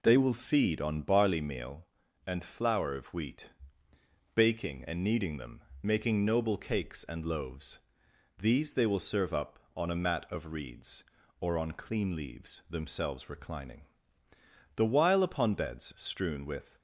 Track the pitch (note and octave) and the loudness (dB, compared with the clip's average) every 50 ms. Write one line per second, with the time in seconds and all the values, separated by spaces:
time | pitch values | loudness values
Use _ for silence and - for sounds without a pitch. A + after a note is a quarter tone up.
0 | - A2+ A#2+ C3+ C3 C3 A#2 - - - D3+ D3 B2+ F#2 D#2 D2+ D2+ D2+ D2+ D2+ | 8 8 8 8 6 4 0 -2 -2 2 4 4 4 4 2 0 0 -2 -2 -2
1 | C#2+ - G2 G2+ G#2 G2 F2+ D#2+ D2+ D2 C2+ B1 A#1+ C2 C#2+ D#2+ - _ _ _ | 2 4 6 6 6 6 4 0 -2 -4 -4 -6 -6 -8 -10 -12 -16 _ _ _
2 | _ _ _ _ _ F#2+ F2+ F2 - - - - A#2 A#2 A2+ G2+ E2 C#2+ C#2 C2+ | _ _ _ _ _ -4 -4 -4 -4 -8 -6 -2 0 0 2 0 0 -2 -2 -4
3 | C2 - - F2 D#2 C2 A1 - - - _ _ - - _ _ _ _ - _ | -8 -6 -4 -4 -4 -4 -8 -14 -18 -18 _ _ -20 -20 _ _ _ _ -20 _
4 | _ _ _ _ _ _ _ - A2+ A2+ A2+ A2+ - D#2 C#2 C2 C2 D#2+ E2 F2 | _ _ _ _ _ _ _ 6 6 6 4 2 -4 -8 -8 -8 -8 -6 -2 0
5 | F#2 G#2 A#2 A#2 G#2 E2 D2+ C2+ A#1 A#1+ A#1 A#1 - _ - - - G#2 A2 G#2+ | 2 2 2 2 0 -2 -4 -6 -8 -10 -12 -16 -18 _ -16 -6 -2 0 0 0
6 | - A#2 A2 G#2 G2+ G#2+ A2+ A#2+ A#2 A2+ G#2 F#2+ - - B2 G2+ E2 - - - | 2 2 2 2 4 4 2 2 2 0 -2 -2 -2 -2 -2 -2 -2 -4 -8 -8
7 | - - D#2+ E2 D#2+ E2 D#2+ D#2 C#2 B1+ C2 C#2 - - - - _ _ _ _ | -6 -6 -6 -4 -2 -2 -2 -2 -4 -6 -10 -10 -10 -10 -10 -12 _ _ _ _
8 | _ _ _ _ _ _ _ - - A2 A#2+ C#3 D#3 D3 - C3+ A#2 G#2+ G2+ F#2 | _ _ _ _ _ _ _ 0 2 2 4 4 2 -2 0 2 2 4 2 2
9 | - - - G2+ F#2+ E2 D#2+ D2 C#2+ - _ - _ _ _ F2+ F2 E2+ F2 F2 | 0 0 0 0 0 0 0 -2 -2 -4 _ -20 _ _ _ -4 -2 -2 0 0
10 | F2 F2+ E2+ D#2 - - F#2 E2 D#2 D#2 D#2+ D#2 D2 B1+ A#1+ - - - - - | 0 0 0 -2 -4 -8 -10 -10 -8 -6 -6 -6 -6 -8 -12 -14 -12 -12 -12 -12
11 | - _ _ _ _ _ _ _ F2+ F2 E2+ E2 D#2+ D#2+ D#2+ - - - A2+ A2 | -12 _ _ _ _ _ _ _ -4 -2 0 0 -2 -2 -6 -10 -8 -4 -2 0
12 | G2+ F#2+ F2 D#2+ D2+ C2 A#1 - - - - - _ - E2+ D#2+ D#2 C#2+ - - | 0 0 -2 -2 -4 -6 -8 -12 -10 -10 -10 -10 _ -6 -6 -4 -4 -4 -4 -4
13 | E2 D2 C2+ B1+ - - D2 - - - E2 D2 C#2 B1+ A#1 - - _ _ _ | -2 -4 -4 -6 -10 -12 -14 -12 -8 -8 -8 -8 -8 -10 -14 -16 -20 _ _ _
14 | _ _ _ _ _ _ - _ _ _ _ - - _ _ - A2 A2 A#2+ C#3+ | _ _ _ _ _ _ -20 _ _ _ _ -20 -20 _ _ 0 2 4 6 6
15 | D#3+ F3+ F#3+ G3 F#3+ - - - B2+ A2 G2+ E2 D#2 B1+ A#1+ B1 - - - - | 6 6 6 4 2 2 2 0 2 2 2 0 -2 -4 -4 -8 -10 -10 -6 -6
16 | - - - - F#2+ E2+ D#2 C#2 C#2+ C#2+ D2 C2+ - - - _ | -6 -6 -2 -2 -2 -2 -2 -4 -4 -6 -6 -6 -8 -12 -20 _